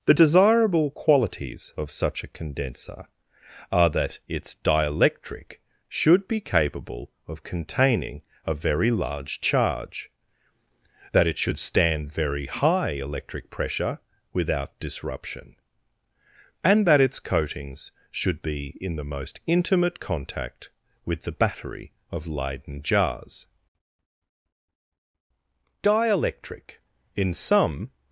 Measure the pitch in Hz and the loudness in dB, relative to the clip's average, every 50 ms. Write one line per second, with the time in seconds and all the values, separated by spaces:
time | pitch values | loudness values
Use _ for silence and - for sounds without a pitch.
0 | _ - 151 143 170 147 156 180 196 214 226 233 226 208 180 165 151 143 - - | _ 4 6 8 6 8 8 6 8 8 6 6 4 4 2 2 2 0 -2 0
1 | - - 147 135 120 92 - - 71 64 57 - - - _ - 78 71 - - | 4 4 6 6 4 0 -2 -6 -8 -8 -8 -10 -12 -10 _ -6 -6 -6 -2 -2
2 | - 78 - - - - _ - 82 76 69 69 69 65 64 - - - - - | -2 -2 -2 -4 -12 -12 _ -8 -8 -6 -4 -4 -6 -6 -6 -10 -12 -12 -12 -14
3 | - _ _ _ _ _ _ _ _ - - - - _ - 90 87 82 78 80 | -16 _ _ _ _ _ _ _ _ -20 -20 -20 -8 _ 4 4 4 6 4 2
4 | 71 71 - - _ - 76 76 - - - _ _ 87 78 78 78 73 73 82 | -2 -2 -6 -12 _ -6 -6 -6 -6 -8 -12 _ _ 2 2 2 2 0 2 2
5 | 120 151 - _ - - - - - _ - _ _ _ _ _ _ _ - - | 2 2 2 _ -12 -12 -12 -12 -14 _ -20 _ _ _ _ _ _ _ -6 0
6 | - 147 170 202 196 _ 220 220 _ - - 85 76 71 - 71 - - 62 60 | 4 4 4 4 2 _ -6 -6 _ 2 2 2 2 2 -2 -6 -8 -8 -8 -8
7 | 62 - _ _ _ - 80 - _ - - 85 80 - - - 131 135 123 90 | -10 -12 _ _ _ -12 -12 -10 _ -6 -6 -6 -6 -4 0 0 2 2 2 0
8 | 65 58 60 73 _ _ _ _ _ 82 78 73 - 82 73 78 95 120 120 98 | -2 -6 -8 -12 _ _ _ _ _ -6 -4 -2 0 -2 0 2 0 0 0 0
9 | 71 64 71 71 67 - - - - - - 131 117 92 67 58 55 - - - | -2 -4 -4 -8 -8 -10 -10 -4 -4 0 0 2 0 0 -2 -4 -8 -10 -12 -16
10 | - _ _ _ _ _ _ _ _ _ _ _ _ _ _ _ _ _ _ _ | -16 _ _ _ _ _ _ _ _ _ _ _ _ _ _ _ _ _ _ _
11 | - - - 92 87 82 78 - - 87 80 - - - - 95 85 82 80 76 | -18 2 2 4 4 4 0 -2 -2 -4 -2 -4 -6 0 2 2 2 2 0 -2
12 | 76 73 - 82 78 73 71 71 71 67 - - 143 156 180 190 160 95 73 69 | -4 -6 -4 -2 -2 -2 -2 -4 -6 -8 -4 0 2 2 2 2 -2 -4 -4 -4
13 | 67 71 73 67 - - - 73 - _ - - 76 67 - - 87 107 143 - | -6 -6 -6 -8 -8 -8 -10 -10 -10 _ -6 -6 -4 -4 -2 -4 -4 -4 -4 -6
14 | _ _ _ _ _ _ _ 92 85 82 78 71 69 - _ _ 78 73 - - | _ _ _ _ _ _ _ -2 0 0 -2 -2 -4 -8 _ _ -8 -8 -8 -6
15 | - 73 65 - - - - - - - - _ _ _ _ _ _ _ _ _ | -6 -6 -8 -8 -10 -12 -12 -12 -14 -16 -20 _ _ _ _ _ _ _ _ _
16 | _ _ _ _ _ _ _ - - _ _ _ - 185 208 220 208 180 151 143 | _ _ _ _ _ _ _ -20 -20 _ _ _ 2 4 4 4 6 6 6 6
17 | 135 131 - - _ - 95 85 78 76 - 76 71 69 67 67 - - _ _ | 4 2 2 -6 _ 0 0 2 2 0 -6 -8 -10 -10 -10 -10 -12 -14 _ _
18 | _ _ - - - 95 85 76 - 80 76 71 71 71 - - - 92 82 76 | _ _ -8 -2 -2 -2 -2 0 -4 -4 -4 -4 -6 -8 -8 -8 -6 -4 -4 -4
19 | 71 73 73 69 67 - - - _ - 165 180 175 - 190 175 175 175 - - | -4 -6 -6 -6 -6 -8 -10 -10 _ 0 0 0 2 2 0 2 0 -2 -4 -8
20 | - - 90 73 67 - - - 64 60 _ _ - - _ _ _ _ _ _ | -4 -2 -2 -2 -2 -6 -6 -6 -6 -6 _ _ -20 -20 _ _ _ _ _ _
21 | _ 87 85 78 - - 80 _ 113 107 - - - 67 53 50 53 - _ _ | _ -4 -4 -2 -4 -8 0 _ 0 0 0 -6 -10 -10 -10 -10 -14 -16 _ _
22 | _ _ - 82 78 82 76 69 67 67 67 67 _ - 71 71 69 - 107 104 | _ _ -8 -6 -4 -4 -4 -4 -4 -4 -6 -8 _ -10 -10 -8 -2 0 2 2
23 | 92 71 60 55 - - - - - _ _ _ _ _ _ _ _ _ _ _ | 2 2 -2 -6 -12 -14 -14 -16 -16 _ _ _ _ _ _ _ _ _ _ _
24 | _ _ _ _ _ _ _ _ _ _ _ _ _ _ _ _ _ _ _ _ | _ _ _ _ _ _ _ _ _ _ _ _ _ _ _ _ _ _ _ _
25 | _ _ _ _ _ _ _ _ _ _ _ _ _ _ _ _ - 208 208 220 | _ _ _ _ _ _ _ _ _ _ _ _ _ _ _ _ 2 2 4 4
26 | 233 233 208 165 117 92 - _ - - - - _ - - _ _ _ _ _ | 2 2 2 2 2 0 -2 _ -12 -12 -12 -12 _ -20 -20 _ _ _ _ _
27 | _ _ _ - 95 92 85 - - - 208 208 156 90 73 71 104 131 _ _ | _ _ _ 0 0 0 0 -2 2 4 4 4 4 2 0 -6 -8 -10 _ _
28 | _ _ | _ _